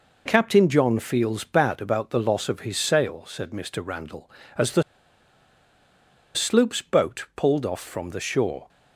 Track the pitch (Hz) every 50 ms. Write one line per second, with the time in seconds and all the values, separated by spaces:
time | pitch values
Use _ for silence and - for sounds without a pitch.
0 | _ _ _ _ _ - - 226 226 - - 202 196 156 131 147 135 123 113 110
1 | - - - 123 117 110 110 107 - _ - 165 151 117 87 - 104 98 113 107
2 | 107 _ - 120 107 110 107 101 - - 101 - - 113 101 - - - 156 156
3 | 135 80 76 82 - - - - 98 85 101 101 87 - - 107 85 92 90 82
4 | 82 76 - 78 _ _ - - - - - - 120 - - 175 165 _ _ _
5 | _ _ _ _ _ _ _ _ _ _ _ _ _ _ _ _ _ _ _ _
6 | _ _ _ _ _ _ _ - - - - 226 247 233 - - - _ - 156
7 | 90 - - - - _ _ - - 143 143 151 135 95 90 - - - - 95
8 | 87 90 87 95 - - - 139 117 90 71 67 - _ _ _ _ _ _